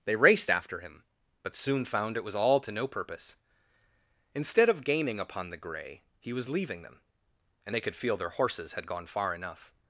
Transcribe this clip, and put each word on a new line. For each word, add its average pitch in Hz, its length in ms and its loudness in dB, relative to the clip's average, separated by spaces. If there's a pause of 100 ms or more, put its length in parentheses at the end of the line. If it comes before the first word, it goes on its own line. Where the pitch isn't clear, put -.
They 107 100 2
raced 156 360 8
after 87 300 0
him, 80 240 -16 (380)
but 95 140 -8
soon 135 280 0
found 110 320 -2
it 110 80 -4
was 104 120 -6
all 127 240 4
to 113 120 -8
no 117 160 -2
purpose. - 480 -8 (960)
Instead 220 360 6
of 160 140 0
gaining 143 360 0
upon 90 300 -6
the 85 60 -8
grey, 78 460 -10 (160)
he - 140 -8
was 123 180 -4
leaving 139 340 -4
them, 62 180 -18 (680)
and 104 100 -4
they 113 60 2
could 110 160 -4
feel 113 200 0
their 87 140 -4
horses 113 440 -2
had 90 120 -6
gone 87 200 -4
far 98 280 0
enough. 87 380 -10 (180)